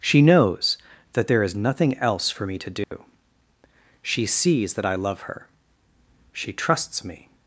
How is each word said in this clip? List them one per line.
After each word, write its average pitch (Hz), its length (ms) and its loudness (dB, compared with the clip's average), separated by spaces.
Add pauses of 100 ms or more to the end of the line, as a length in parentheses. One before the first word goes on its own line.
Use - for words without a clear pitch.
She 147 220 6
knows 147 560 4 (340)
that - 160 -2
there 113 160 4
is 92 120 -2
nothing 131 440 0
else 113 320 -2
for - 160 -8
me 95 140 -6
to - 100 -10
do. - 320 -10 (1000)
She - 220 -2
sees 123 480 0
that 101 120 -4
I 95 80 0
love 95 280 -4
her. - 260 -14 (840)
She - 200 -10
trusts - 520 -4
me. 90 240 -16 (180)